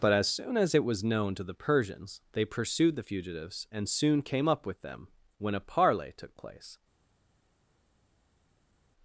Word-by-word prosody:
''But 105 -1 +6
as 100 -1 +4
soon 245 - -1
as 190 -6 +3
it 150 -2 +6
was 115 -4 -2
known 105 -4 0
to 100 - -7
the 95 +1 -10
Persians, 100 - -1
they 110 - +1
pursued 150 +9 +1
the 120 - -9
fugitives 90 -3 -8
and 105 -2 -5
soon 150 -1 +3
came 135 +3 -1
up 155 -7 +2
with 95 - -7
them, - - -13 0.3
when 105 -1 -2
a - - -2
parley 100 - +2
took - - -17
place. - - -16
105 Hz, 165 wpm, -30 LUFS, 100-145 Hz, 0.3 s, But